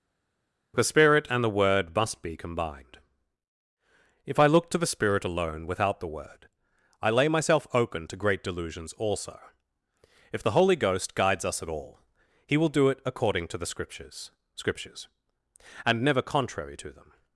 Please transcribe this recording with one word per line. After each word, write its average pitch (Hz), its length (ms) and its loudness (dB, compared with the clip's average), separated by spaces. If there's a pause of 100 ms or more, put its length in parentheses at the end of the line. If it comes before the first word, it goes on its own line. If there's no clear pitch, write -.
(760)
The 120 80 4
Spirit 151 460 4
and 123 120 0
the 107 180 0
Word 98 360 2
must 110 260 -2
be 82 140 -8
combined. 82 640 -8 (1300)
If 139 140 -2
I 147 80 8
look 165 240 4
to 180 60 -2
the 170 100 0
Spirit 101 360 0
alone 82 440 -4
without 98 320 -2
the 90 80 -8
Word, 76 400 -14 (520)
I 110 120 0
lay 131 160 4
myself 160 480 0
open 110 320 -2
to - 80 -12
great 95 260 0
delusions 85 520 -8
also. - 460 -6 (920)
If 113 100 -8
the 110 160 2
Holy 190 180 6
Ghost 98 380 -2
guides 98 320 2
us - 160 -4
at 82 80 -8
all, 76 300 -10 (480)
He 143 100 2
will 160 120 2
do 139 180 4
it 135 180 2
according 95 440 -2
to - 80 -8
the 85 100 -6
Scriptures - 640 -12 (240)
Scriptures - 520 -8 (800)
and 117 160 2
never 131 220 2
contrary 80 520 -4
to 73 140 -14
them. - 220 -20 (240)